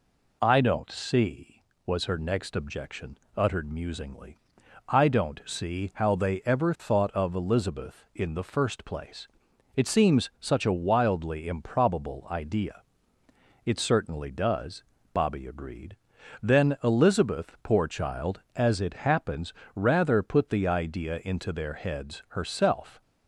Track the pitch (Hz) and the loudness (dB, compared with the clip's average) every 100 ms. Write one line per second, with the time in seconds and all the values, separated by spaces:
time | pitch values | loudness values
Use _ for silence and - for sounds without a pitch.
0 | _ _ _ _ 113 135 120 78 - - | _ _ _ _ 4 6 4 2 -4 -12
1 | - 127 101 69 - _ _ _ - 90 | 0 2 2 -2 -20 _ _ _ -4 -2
2 | - 87 80 95 - 90 71 78 67 - | -2 -2 -2 -4 -4 -6 -6 -10 -10 -12
3 | 64 - _ - 101 90 73 80 85 78 | -14 -16 _ 0 0 0 -4 -6 -6 -6
4 | 71 65 80 - _ _ _ - - 127 | -10 -12 -18 -20 _ _ _ -20 0 2
5 | 151 120 80 71 - - 87 90 98 - | 4 2 0 -6 -12 -8 -6 -4 -6 0
6 | 107 98 98 95 - 131 165 - - 104 | 2 2 2 0 0 0 0 -4 0 2
7 | 101 101 92 92 90 117 95 71 65 - | 2 0 -2 -2 2 2 0 -6 -12 -16
8 | _ - 90 80 - - 135 - - 76 | _ -6 -4 -4 -4 -2 -2 -4 -10 -10
9 | 69 - - _ _ _ _ - 123 220 | -10 -18 -20 _ _ _ _ -2 2 4
10 | 208 139 - _ - 135 113 90 87 117 | 6 6 2 _ -2 0 2 0 2 4
11 | 117 90 80 78 82 82 - - 120 87 | 4 0 -4 -6 -6 -8 -4 0 0 0
12 | 71 67 - 85 78 107 95 - _ _ | -6 -10 -8 -8 -2 -2 -2 -8 _ _
13 | _ _ _ _ _ _ - 110 - 113 | _ _ _ _ _ _ -4 -4 2 0
14 | - 78 71 69 104 82 71 - _ _ | 0 -8 -8 -4 -2 -2 -6 -14 _ _
15 | _ 92 78 71 65 69 67 60 82 - | _ -2 -2 -4 -12 -12 -14 -14 -16 -18
16 | _ _ - - 104 139 143 143 120 117 | _ _ -20 -8 4 4 4 2 2 6
17 | 175 196 131 76 - - - 107 80 - | 6 6 0 -2 -8 -14 2 2 2 -2
18 | 76 64 82 95 _ - 120 98 92 - | -6 -4 -4 -6 _ 0 2 2 -2 -2
19 | 135 160 - 78 87 - - - 104 170 | 0 0 0 -6 -8 -12 -14 0 2 4
20 | 160 113 - 143 - 107 92 87 85 87 | 4 2 4 0 2 0 2 0 -2 -6
21 | 80 82 92 90 - 80 76 73 - 71 | -4 -4 -4 -4 -4 -6 -6 -6 -6 -6
22 | 69 - - - 85 - 190 - - - | -8 -14 -10 -8 -6 0 2 2 -6 -20
23 | _ _ | _ _